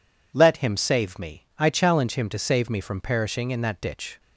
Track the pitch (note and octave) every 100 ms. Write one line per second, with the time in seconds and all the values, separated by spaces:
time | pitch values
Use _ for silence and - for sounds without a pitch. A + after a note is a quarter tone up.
0 | _ _ _ C3 E3 D#3+ A#2+ G2+ - C3
1 | G2 - E2+ - _ - D#3 - F3+ E3
2 | A#2+ - G#2+ G#2 - B2+ A#2+ G#2+ - G2
3 | - A#2+ G#2+ - B2 B2 A#2 G2+ G2+ -
4 | - - _